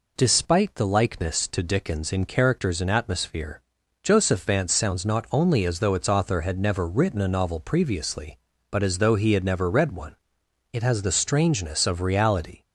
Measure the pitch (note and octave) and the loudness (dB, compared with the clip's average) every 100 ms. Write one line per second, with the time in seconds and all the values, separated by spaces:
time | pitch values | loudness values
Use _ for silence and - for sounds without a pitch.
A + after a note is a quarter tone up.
0 | _ - A#2+ - - E3+ G#3 - G#2 G#2 | _ 0 2 2 2 2 2 -2 2 4
1 | A#2 - E2 - - - E2+ G2 - D#2+ | 2 0 -4 -4 -4 -4 -2 -2 -2 -4
2 | D#2 F#2+ F#2 - B2+ B2+ F#2+ E2+ F#2 A2 | -2 -2 -2 2 2 2 -2 -2 0 0
3 | - G#2+ - D#2+ D2+ - _ _ _ _ | -2 -6 -4 -6 -8 -12 _ _ _ _
4 | - G#3+ - G#2 - G2 F#2 - G#2+ F2+ | 2 2 4 0 2 0 0 0 0 -2
5 | G#2+ A2 - C3 F3+ C#3 F2 E2+ G#2+ F#2 | 0 -2 0 0 2 2 0 0 0 0
6 | - G2+ F#2 F2+ E2 F#2 G#2 F#2+ E2+ G2 | 2 0 0 -2 -2 -2 -2 0 -2 0
7 | F#3 G#2 F#2+ F#2+ F#2 E2 - D#3+ E3 F2 | 0 0 0 0 -2 -4 -2 -2 0 -2
8 | - - - - _ _ _ G#2 G2 F2+ | -6 -8 -12 -16 _ _ _ -2 0 2
9 | G#2+ G#2+ A2 G2+ F#2+ F2+ F2+ A2+ D#3+ F2+ | 2 4 2 2 0 0 0 2 0 -4
10 | D2 - _ _ _ _ _ A#2+ A#2 A2+ | -14 -18 _ _ _ _ _ -4 0 0
11 | G2 - - C#3+ E3 B2 D#2+ D2+ - F2 | 0 -2 0 2 2 0 -4 -2 -2 0
12 | F#2 G2 A2 F#2+ D2+ - _ | 0 2 2 0 -4 -16 _